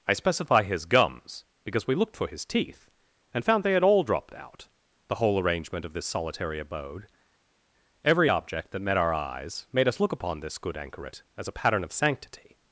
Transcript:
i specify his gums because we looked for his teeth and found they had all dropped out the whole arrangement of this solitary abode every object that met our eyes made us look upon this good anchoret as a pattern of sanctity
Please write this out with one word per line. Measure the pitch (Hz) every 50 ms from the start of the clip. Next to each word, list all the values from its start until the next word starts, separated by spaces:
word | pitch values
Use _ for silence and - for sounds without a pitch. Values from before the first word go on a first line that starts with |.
| _
i | - 101
specify | - - 190 170 - 170 - 131 110 107
his | 98 98 82 80
gums | 85 117 127 110 71 64 60 _ - - - _ _ _ _ _
because | 104 - 113 -
we | - 131
looked | 170 220 - -
for | - 95
his | 85 87 78 -
teeth | - - - - - - - _ _ _ _ _ _ _ _ _ _ -
and | 123 -
found | - 226 214 190
they | 196 190
had | 185 180
all | 196 208 196 156
dropped | 110 95 73 - - -
out | - 143 - - - - _ _ _ _ _ _ _ _
the | _ -
whole | - 113 107 101 98
arrangement | 90 90 85 85 80 - - 87 80
of | 82 78
this | 85 -
solitary | - - 98 82 80 78 - 92 80 78 76
abode | 76 76 80 76 71 69 76 95 104 _ _ _ _ _ _ _ _ _ _ _ _ _ _ _ _ _ _ _ -
every | 147 165 175 170 135
object | 95 82 - - - 82 - _
that | - 95
met | 98 98 98 92
our | 85 85 80
eyes | 78 73 67 64 64 69 85 - - - _
made | - 127 131 123
us | - -
look | 202 202
upon | - - - 90 82 76
this | 76 78 - -
good | - 90 76
anchoret | 73 71 71 - - 71 65 - - _ _ _
as | - 98 104
a |
pattern | - - - 117 110 98 87
of | 82
sanctity | - - 147 151 135 - - - - - _ - _ _ _ _